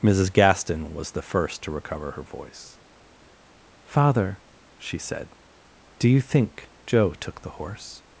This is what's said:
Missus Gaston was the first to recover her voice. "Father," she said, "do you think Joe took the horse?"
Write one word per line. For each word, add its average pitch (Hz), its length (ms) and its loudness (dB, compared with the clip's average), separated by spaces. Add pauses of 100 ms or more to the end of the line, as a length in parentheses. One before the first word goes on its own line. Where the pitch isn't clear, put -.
Missus 95 280 4
Gaston 90 640 2
was 78 180 -10
the 87 100 -6
first - 400 -4
to - 100 -10
recover 73 400 -8
her 71 120 -12
voice. - 560 -16 (1040)
"Father," 120 580 2 (340)
she - 220 -10
said, - 320 -10 (720)
"do 120 100 4
you 131 120 6
think - 500 -2 (160)
Joe 104 260 2
took - 280 -12
the - 160 -14
horse?" - 460 -12 (160)